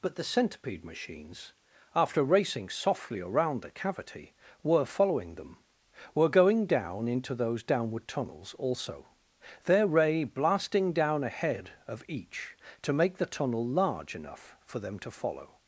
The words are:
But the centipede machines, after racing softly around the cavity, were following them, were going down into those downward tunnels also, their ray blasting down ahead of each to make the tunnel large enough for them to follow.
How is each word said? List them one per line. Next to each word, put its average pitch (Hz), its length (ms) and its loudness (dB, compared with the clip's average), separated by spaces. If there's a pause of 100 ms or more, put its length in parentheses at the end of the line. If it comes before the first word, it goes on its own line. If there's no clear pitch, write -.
But 180 140 -4
the - 80 -6
centipede 120 600 0
machines, - 680 -14 (400)
after 160 300 2
racing 139 460 2
softly - 500 -2
around 120 420 0
the - 80 -12
cavity, - 640 -8 (300)
were 156 220 4
following 120 500 2
them, - 240 -14 (560)
were 156 140 6
going 196 360 6
down 110 420 0
into 127 280 -2
those 117 260 0
downward 113 460 -2
tunnels 95 480 -8
also, 123 520 -4 (580)
their 202 200 4
ray 160 380 4
blasting 180 680 0
down 151 300 2
ahead 113 480 -4 (160)
of 113 200 -8
each - 500 -10 (240)
to 147 120 0
make 170 260 2
the 170 80 0
tunnel 120 400 -2
large 127 500 -2
enough - 500 -14
for - 140 -8
them 101 220 -8
to - 100 -10
follow. 71 460 -8 (100)